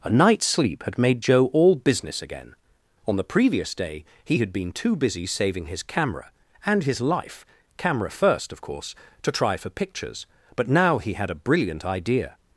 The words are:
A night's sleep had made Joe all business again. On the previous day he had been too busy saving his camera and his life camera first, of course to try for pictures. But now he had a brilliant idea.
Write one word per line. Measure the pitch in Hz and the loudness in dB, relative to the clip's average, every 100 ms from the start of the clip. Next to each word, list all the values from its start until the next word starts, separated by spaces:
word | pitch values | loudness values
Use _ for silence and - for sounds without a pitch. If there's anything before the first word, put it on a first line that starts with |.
A | - | 4
night's | 117 190 220 - | 6 6 4 2
sleep | - 120 - | 0 0 -2
had | - 95 | -6 0
made | 123 123 | 2 2
Joe | 120 127 131 | 4 4 6
all | 156 175 160 | 6 6 6
business | 147 123 78 - | 2 0 -4 -10
again. | - 69 60 - _ _ _ _ - | -10 -12 -14 -20 _ _ _ _ -4
On | 98 | -2
the | |
previous | - 202 254 127 - - | 0 2 2 2 -4 -6
day | 87 76 - _ | -8 -8 -16 _
he | - 127 | -2 0
had | 104 | 0
been | 95 90 | -2 -6
too | - 240 196 | -4 -2 0
busy | 127 90 87 | -2 -2 -8
saving | - 98 90 80 | -2 -2 -2 -8
his | 92 | -10
camera | - - 143 76 - _ _ _ - | -4 -2 -2 -4 -12 _ _ _ 0
and | 208 | 0
his | 139 117 | 0 0
life | 127 175 - - - _ _ - | 0 -2 -6 -20 -20 _ _ -6
camera | 180 131 90 | -2 -2 -4
first, | - 196 90 - | 2 2 2 -4
of | - | -12
course | - 71 - - - _ | -10 -10 -12 -18 -20 _
to | - | -6
try | - 117 92 | 0 0 0
for | 92 | -6
pictures. | - 196 - 58 - - _ _ - | -8 -8 -6 -10 -12 -18 _ _ -6
But | 123 | 2
now | 156 180 139 | 4 4 2
he | 107 | -2
had | 92 95 | -6 -6
a | 78 | -4
brilliant | - 170 101 78 | 0 0 0 -6
idea. | 90 92 87 123 78 - _ | -6 -4 0 -2 -2 -14 _